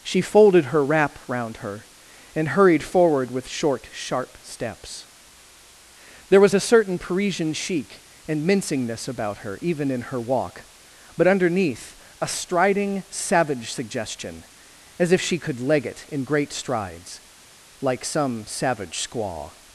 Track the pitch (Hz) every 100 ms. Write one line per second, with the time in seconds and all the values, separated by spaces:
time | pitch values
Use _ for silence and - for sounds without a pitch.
0 | - 190 - 208 214 180 131 151 139 156
1 | 147 - - 123 113 117 107 101 - -
2 | - - - 156 160 151 190 156 - 185
3 | 175 143 127 127 - - 156 127 - -
4 | - 135 131 - - - 117 92 - -
5 | - - - - - - - - - -
6 | - - - 196 202 196 - 233 196 180
7 | - 185 202 170 160 147 - 175 110 -
8 | - - - 156 160 196 - 143 120 113
9 | - 120 107 101 107 98 170 151 139 127
10 | 120 127 117 127 90 - - - - -
11 | - - 170 196 180 180 175 113 - -
12 | - - 151 - - 175 196 202 202 196
13 | - - - 180 151 131 110 - 113 123
14 | 107 - 98 82 - - - - - -
15 | 175 180 - 165 - 123 127 151 113 -
16 | - 147 127 147 143 - - 120 95 85
17 | - - - - - - - - 135 127
18 | - 160 139 113 104 - 139 110 87 -
19 | - 123 104 80 73 - -